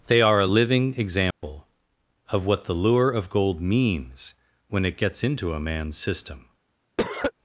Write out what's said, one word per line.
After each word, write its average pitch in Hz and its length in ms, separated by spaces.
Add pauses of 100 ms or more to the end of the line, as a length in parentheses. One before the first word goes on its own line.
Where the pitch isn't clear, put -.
They 117 140
are 107 180
a 98 80
living 123 520
example 92 680 (640)
of 95 160
what 101 200
the 90 100
lure 120 360
of 104 180
gold 98 320
means 90 720 (360)
when 98 160
it 90 120
gets - 260
into 117 300
a 78 60
man's 78 380
system. - 520 (960)